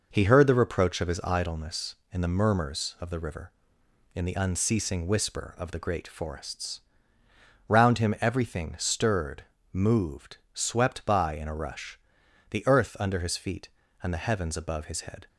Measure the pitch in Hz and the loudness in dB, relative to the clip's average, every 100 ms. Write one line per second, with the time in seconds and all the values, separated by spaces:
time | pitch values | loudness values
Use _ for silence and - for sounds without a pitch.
0 | _ - 98 135 139 127 113 - 90 - | _ 2 6 8 8 6 2 2 2 2
1 | 87 87 - 90 85 82 78 - - - | -4 -4 0 0 0 -6 -8 -8 -10 -14
2 | _ 92 87 90 107 95 73 - - - | _ -4 0 2 2 2 -2 -6 -8 -8
3 | 82 85 80 - 87 _ _ _ _ _ | -8 -6 -6 -10 -16 _ _ _ _ _
4 | _ 87 87 98 95 87 - 110 - 90 | _ -4 -4 0 -2 0 0 -2 -2 -4
5 | 85 107 - - - - 85 82 - 85 | 0 0 -2 -6 -12 -10 -8 -6 -6 -6
6 | - - 80 69 - - - - _ _ | -8 -10 -8 -8 -14 -12 -12 -12 _ _
7 | _ _ _ _ - _ - 107 120 117 | _ _ _ _ -20 _ 4 8 8 6
8 | 110 104 113 127 117 95 78 76 - - | 2 2 0 0 -2 -4 -8 -6 -4 0
9 | 113 95 71 71 - _ _ 92 104 117 | 0 0 -2 -10 -18 _ _ 0 4 4
10 | 82 69 - - _ - - 117 127 - | 2 -6 -16 -20 _ -8 -4 0 0 0
11 | - 101 80 78 76 78 73 - - - | 2 2 2 -2 -6 -6 -6 -8 -14 -16
12 | _ _ _ _ _ 107 - 135 104 - | _ _ _ _ _ -2 4 4 2 -2
13 | 101 92 85 - - 82 - _ _ _ | -2 -2 -4 -6 -6 -8 -12 _ _ _
14 | 92 82 - 107 82 82 80 78 - - | -4 -4 -2 -2 -2 -4 -6 -6 -6 -10
15 | - - - | -10 -16 -20